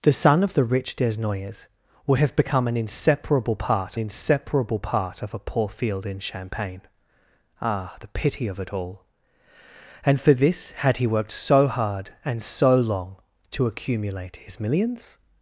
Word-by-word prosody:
The 150 Hz, -, +7 dB
son 150 Hz, +4 st, +7 dB
of 195 Hz, -1 st, -1 dB
the 140 Hz, -, +5 dB
rich 130 Hz, +2 st, -1 dB
Desnoyers 105 Hz, -5 st, -3 dB, 0.4 s
would 135 Hz, -, +4 dB
have 150 Hz, -3 st, +2 dB
become 130 Hz, -3 st, +2 dB
an 120 Hz, -, -2 dB
inseparable 120 Hz, +2 st, +2 dB
part 95 Hz, +1 st, -2 dB
inseparable 115 Hz, +1 st, 0 dB
part 95 Hz, -3 st, -4 dB
of 105 Hz, -, -8 dB
a -, -, -6 dB
poor 110 Hz, -2 st, -3 dB
field 105 Hz, -2 st, -4 dB
in 95 Hz, -1 st, -7 dB
Champagne. 95 Hz, 0 st, -7 dB, 0.8 s
Ah, 100 Hz, -5 st, -3 dB
the 110 Hz, -, -16 dB
pity 135 Hz, -2 st, -2 dB
of 95 Hz, -, -9 dB
it 95 Hz, +1 st, -8 dB
all! 95 Hz, 0 st, -7 dB, 1.0 s
And 140 Hz, -1 st, +4 dB
for 145 Hz, +2 st, +7 dB
this, 145 Hz, +6 st, +1 dB
had 130 Hz, -4 st, +1 dB
he 125 Hz, -1 st, 0 dB
worked 110 Hz, -1 st, -1 dB
so 140 Hz, -1 st, +4 dB
hard 105 Hz, -5 st, -4 dB
and 120 Hz, -6 st, -3 dB
so 130 Hz, +4 st, +5 dB
long 95 Hz, -6 st, -1 dB, 0.3 s
to 130 Hz, -3 st, 0 dB
accumulate 100 Hz, -7 st, -5 dB
his 95 Hz, -, -11 dB
millions? 200 Hz, -, -2 dB
115 Hz, 160 wpm, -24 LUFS, 100-135 Hz, 1.0 s, The